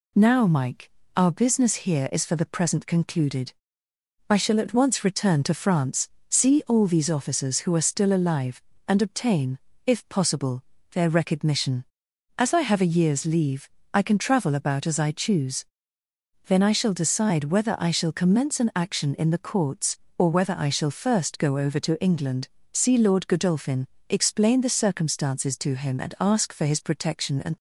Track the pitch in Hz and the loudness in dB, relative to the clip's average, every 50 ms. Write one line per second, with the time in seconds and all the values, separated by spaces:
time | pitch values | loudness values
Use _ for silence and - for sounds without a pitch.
0 | _ _ _ 202 208 226 254 262 233 180 160 139 127 123 123 _ - _ _ - | _ _ _ 4 6 6 6 4 4 4 2 2 0 -2 -6 _ -18 _ _ -20
1 | - _ _ 190 185 175 160 - 233 254 - - 254 214 - - - 196 165 139 | -20 _ _ 2 2 2 2 0 0 0 2 2 2 0 0 -2 -2 -2 0 0
2 | 135 - - 165 - - 175 156 165 _ - - 180 156 - 151 - - 170 170 | 0 -2 -2 -4 -2 -2 -2 -2 -2 _ -2 -2 -2 0 -2 -4 -2 -2 -2 -2
3 | 160 - - 175 151 139 - 131 127 - _ _ _ _ _ _ _ _ _ _ | -2 -2 -2 -2 -2 0 -2 -4 -6 -8 _ _ _ _ _ _ _ _ _ _
4 | _ _ _ _ _ _ 208 196 - - 214 220 214 - - 240 277 269 - - | _ _ _ _ _ _ 0 2 2 2 0 0 0 0 0 2 2 2 0 0
5 | - 190 - - - 202 165 143 135 - 165 - - 202 185 151 131 131 - - | -2 -2 -2 0 0 2 2 2 2 0 -2 0 0 0 0 2 0 -2 -4 -6
6 | - _ - - - _ - - - 262 285 302 - - 240 226 208 180 175 165 | -8 _ -12 -20 -10 _ -2 2 4 4 4 2 2 2 2 2 4 4 2 2
7 | 147 156 165 143 - - 135 - 139 131 131 - - 185 170 165 156 - - - | 2 0 -2 -2 -2 -4 -4 -4 -2 -2 -4 -2 -2 0 0 0 0 -2 0 0
8 | 202 196 196 185 180 175 160 143 131 127 123 - _ - - - _ - 196 196 | 0 2 2 2 2 0 0 0 -2 -4 -6 -10 _ -20 -20 -12 _ 0 2 2
9 | 220 190 _ - - 247 202 151 131 127 131 - _ - - - _ - 247 - | 2 0 _ -4 0 0 2 2 0 -2 -4 -8 _ -20 -20 -6 _ -2 -2 -2
10 | - _ - 202 175 - - 139 139 131 123 127 _ - - - _ _ - 180 | -2 _ -2 -2 0 0 -2 -2 -2 -4 -4 -4 _ -16 -20 -20 _ _ -2 0
11 | 170 165 156 170 160 - 170 147 - 156 143 - - 139 127 123 127 _ _ _ | 0 2 2 2 0 0 -4 -2 0 -2 0 0 -2 -2 -4 -4 -6 _ _ _
12 | _ _ _ _ _ _ _ - 247 247 - 349 294 220 208 190 196 170 160 175 | _ _ _ _ _ _ _ -2 0 2 2 0 2 2 2 2 2 2 2 2
13 | 165 156 143 139 - 165 156 170 156 139 135 139 - _ _ - _ _ - 202 | 2 2 0 0 -2 0 0 0 0 0 -2 -6 -10 _ _ -20 _ _ -2 -2
14 | 190 - 214 196 - - 262 262 - 160 139 147 - 147 139 139 - 165 151 160 | 2 2 0 0 2 0 0 0 2 0 -2 0 -2 -2 -2 -2 -2 -2 -2 0
15 | 151 151 151 - - - 208 165 135 131 131 - - _ _ _ _ _ _ _ | -2 -2 -2 -4 -2 0 0 0 0 -2 -6 -8 -10 _ _ _ _ _ _ _
16 | _ _ _ _ _ _ _ _ _ - 190 185 196 208 214 - - 226 180 - | _ _ _ _ _ _ _ _ _ 0 2 4 4 4 2 2 0 -2 0 0
17 | 165 - - - 220 214 175 151 143 143 170 208 214 233 - - 175 170 160 - | -2 -2 0 0 0 0 0 0 0 0 0 0 0 0 -4 -2 -2 -2 -2 0
18 | - 165 156 - 180 180 196 233 277 302 - - 247 220 _ 180 170 - - - | -2 -2 -2 0 2 2 4 2 2 -2 -2 -2 -2 -2 _ -4 -4 -4 -4 -4
19 | 156 143 139 - 160 160 165 170 - - - 202 160 135 135 _ - - - _ | -2 -4 -2 0 0 0 0 -2 -4 -4 -2 -2 -2 -2 -4 _ -6 -6 -6 _
20 | - - _ - 180 170 160 180 190 190 180 - 151 143 139 - 160 147 - - | -14 -18 _ 0 0 2 2 2 0 0 -2 -2 -2 -2 -2 0 -2 -4 -4 -4
21 | - 254 240 196 143 - - - 170 147 135 139 143 143 139 151 - - 160 - | -2 0 0 0 0 -4 -4 -2 -2 0 0 0 -2 -2 -2 -2 -2 -2 -2 0
22 | 190 185 180 151 143 135 127 127 131 - _ - - _ - - - 247 254 240 | 0 0 0 0 -2 -4 -4 -4 -6 -8 _ -20 -20 _ -4 -2 0 2 4 4
23 | 220 202 190 190 - - 190 160 - 185 165 143 - 147 131 127 135 _ - - | 4 4 2 2 2 0 0 0 2 0 0 -2 -2 -4 -4 -4 -4 _ -12 -20
24 | - _ - 190 - - - - 208 220 247 262 247 247 - - - 202 180 - | -6 _ -2 -2 -2 -2 0 2 2 2 2 2 0 0 -2 0 0 -2 0 0
25 | 165 147 - - 156 139 131 - - 143 135 - - 151 131 131 139 135 127 131 | -2 -2 -2 -2 -2 -4 -4 -4 -4 -6 -6 -4 -4 -4 -4 -2 -4 -4 -4 -4
26 | - - - - 190 196 214 214 - - - - 160 143 151 - _ - 156 _ | -6 -8 -6 -2 0 2 2 0 0 -4 -4 -4 -2 0 0 -2 _ -4 -6 _
27 | - 165 - - - - 143 135 - - 165 _ | -2 -4 -4 -4 -4 -4 -4 -4 -4 -6 -8 _